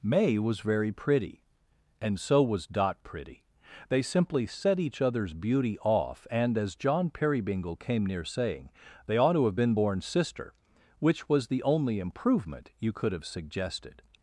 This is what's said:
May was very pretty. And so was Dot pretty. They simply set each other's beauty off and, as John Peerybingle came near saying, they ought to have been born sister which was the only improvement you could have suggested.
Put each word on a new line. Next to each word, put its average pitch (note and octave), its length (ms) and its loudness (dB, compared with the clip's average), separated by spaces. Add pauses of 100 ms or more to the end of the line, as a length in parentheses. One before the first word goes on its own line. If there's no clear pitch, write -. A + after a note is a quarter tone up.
May C3 360 2
was A2 200 -2
very G#2+ 320 0
pretty. B2+ 520 -2 (560)
And G#2 200 -2
so C#3 220 4
was A2 260 0
Dot G2 360 -2
pretty. - 420 -14 (440)
They C3 120 2
simply D3+ 440 0
set G3 340 0
each D#3 220 -4
other's A#2 320 0
beauty A2 460 0
off F2+ 500 0
and, A#2 280 2
as G#2 180 -2
John D#3+ 360 0
Peerybingle G2 680 -2
came A2+ 280 -2
near F#2 180 -4
saying, D#2+ 460 -4 (360)
they A2 120 0
ought D3+ 160 6
to C#3+ 120 4
have G2 120 0
been A#2+ 200 2
born G#2 300 2
sister - 520 -4 (500)
which D#3+ 240 0
was C#3 200 2
the C3 160 -2
only C3+ 360 2
improvement F2+ 720 -2 (100)
you A2+ 100 0
could G#2+ 220 -2
have E2+ 140 -6
suggested. F2 760 -8 (200)